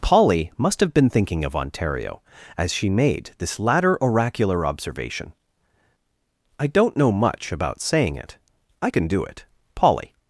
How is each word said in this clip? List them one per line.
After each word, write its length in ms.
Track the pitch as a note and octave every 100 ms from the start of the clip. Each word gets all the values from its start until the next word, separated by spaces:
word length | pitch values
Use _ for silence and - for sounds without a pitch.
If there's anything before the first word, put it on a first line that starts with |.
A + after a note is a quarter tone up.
Polly 500 | - F#3+ F3+ E2+ D#2 -
must 220 | D#3 -
have 140 | F#3+
been 160 | D3+ C3
thinking 380 | A2+ G2 E2
of 100 | C#2+
Ontario 680 | D2 C#2 - E2 C2 G1+ G1+ _ - - -
as 160 | F2
she 160 | - G#2
made 420 | G2 C#3 D2 - _
this 220 | E2+ -
latter 420 | A2 D#3 F#3 F#3
oracular 640 | B2+ A2+ A#2 - G2+ F2+
observation. 680 | D2+ D2 D#2 C2 A#1 - - _ _ _ _ _ _ _ _ _ _ _ _ -
"I 80 | D3
don't 300 | F#3+ A3+ -
know 140 | C3+
much 400 | G2+ A2+ - -
about 300 | D2+ D2 -
saying 360 | - D#3+ G2+ C2+
it; 220 | - - _ _ _ _
I 80 | B3
can 200 | A#2+ E2
do 160 | F#2+
it, 220 | - - - _ _
Polly." 420 | - E3 F2 - _